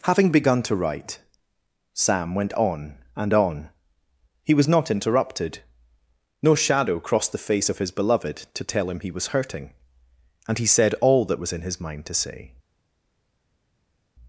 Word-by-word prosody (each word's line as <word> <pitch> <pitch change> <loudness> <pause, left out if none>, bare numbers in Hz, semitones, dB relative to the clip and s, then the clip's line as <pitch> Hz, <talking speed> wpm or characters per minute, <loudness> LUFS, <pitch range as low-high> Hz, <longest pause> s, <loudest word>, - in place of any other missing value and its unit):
Having 185 0 +4
begun 135 -6 +4
to 110 -1 -1
write 90 - -5 0.7
Sam 90 -2 +1
went 100 +1 -3
on 75 -10 -2 0.2
and 105 +1 -2
on. 80 -8 +1 0.7
He 155 - +3
was 145 -1 +4
not 165 -1 +3
interrupted, 110 - -1 0.8
no 155 +1 +6
shadow 140 - +2
crossed - - -1
the - - -3
face 100 -2 0
of - - -3
his 95 -3 -3
beloved 100 -6 -2
to - - -5
tell 95 -3 -2
him 90 -1 -8
he 95 -3 -8
was 90 +1 -4
hurting 80 - -5 0.7
and 110 0 -2
he 120 - -2
said 105 0 +6
all 130 -2 +4
that - - -3
was 85 +1 -4
in 85 -1 -8
his 90 0 -6
mind 75 -3 -10
to - - -11
say. 65 - -3
105 Hz, 160 wpm, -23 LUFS, 90-130 Hz, 0.8 s, no